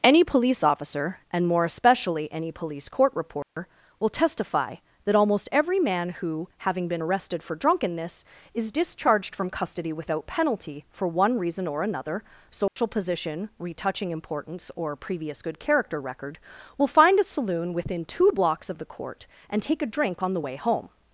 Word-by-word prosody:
Any 295 +8 +10
police 260 - +3
officer, 145 +3 +1
and 175 0 +1
more 170 0 +3
especially 175 -4 +4
any 160 0 -5
police 150 -4 -6
court 270 +1 +4
reporter, 160 +1 -7 0.3
will 220 +2 +2
testify 325 +7 0 0.3
that 205 - +2
almost 205 -1 +4
every 340 +7 +3
man 180 - +1
who, 165 0 -4
having 185 -2 -2
been 170 -1 -3
arrested 180 0 -2
for 165 - -7
drunkenness, 180 - 0 0.3
is 225 -1 -2
discharged 245 - +2
from 195 -2 -3
custody 175 -3 -4
without 155 0 -4
penalty, 220 - -2
for 185 -3 -2
one 195 +8 +3
reason 175 -2 -2
or 150 0 -2
another, 195 -1 -4 0.3
social 210 +4 -1
position, 180 -2 -3
retouching 175 +2 -3
importance, 160 +1 -7
or 155 -3 -4
previous 155 0 -6
good 165 -1 -8
character 285 - +1
record, 140 +2 -9 0.4
will 280 +1 +4
find 330 +7 +8
a - - +6
saloon 180 - -1
within 175 0 -4
two 365 - +5
blocks - - +1
of - - -6
the - - -10
court - - -11 0.2
and 210 0 -1
take 315 +2 0
a 295 - 0
drink 215 - -1
on 185 0 0
the 170 - -1
way 135 -4 -6
home. 230 +10 -1
180 Hz, 170 wpm, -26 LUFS, 160-230 Hz, 0.4 s, Any